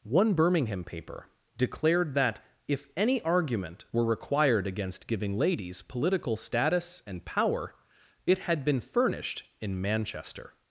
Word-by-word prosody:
One 190 Hz, -, +4 dB
Birmingham 160 Hz, -, +3 dB
paper 85 Hz, -1 st, -11 dB, 0.3 s
declared 155 Hz, +4 st, +2 dB
that 130 Hz, -5 st, +2 dB, 0.3 s
"if 140 Hz, -1 st, -2 dB
any 240 Hz, +5 st, +3 dB
argument 125 Hz, -, 0 dB
were 120 Hz, 0 st, +2 dB
required 115 Hz, 0 st, +2 dB
against 95 Hz, -1 st, -5 dB
giving 105 Hz, -3 st, -1 dB
ladies 95 Hz, -, 0 dB
political 130 Hz, -, 0 dB
status 175 Hz, +10 st, 0 dB
and 90 Hz, -5 st, -9 dB
power -, -, 0 dB, 0.5 s
it 185 Hz, +1 st, +5 dB
had 170 Hz, -6 st, -1 dB
been 140 Hz, -2 st, +2 dB
furnished -, -, -1 dB
in 95 Hz, -3 st, -4 dB
Manchester." 110 Hz, +2 st, -4 dB
125 Hz, 130 wpm, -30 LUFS, 105-170 Hz, 0.5 s, it